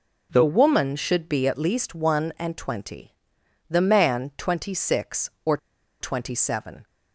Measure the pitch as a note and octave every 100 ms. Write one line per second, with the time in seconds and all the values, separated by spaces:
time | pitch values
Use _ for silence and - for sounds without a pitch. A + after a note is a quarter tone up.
0 | _ _ _ E3 D#3 F3 D4+ B3+ C3+ C#3
1 | - F3 D#3+ C#3 C3 B2+ D#3+ A#3+ - E3
2 | D#3+ D3+ D#3+ - E3+ E3 - A2+ - C#2+
3 | - _ _ _ _ _ _ E3 F#3+ G#3+
4 | D#3 B2 C#3 - - F3 - F#3+ - B2
5 | - - - _ - D3 _ _ _ _
6 | - B2+ A#2+ A#2+ - A2+ F#2 G2 - _
7 | _